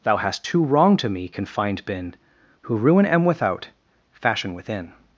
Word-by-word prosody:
Thou - - +2
hast - - -3
too 175 -2 +1
wrong 155 +7 +5
to 120 - -2
me 90 -2 -6
confined 100 +1 -5
been, 90 -4 -8 0.5
Who 115 - -3
ruin 160 - +5
am 170 -2 +3
without, 175 -3 0 0.4
fashion 95 - -2
within. 90 0 -9
110 Hz, 160 wpm, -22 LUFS, -, 0.5 s, wrong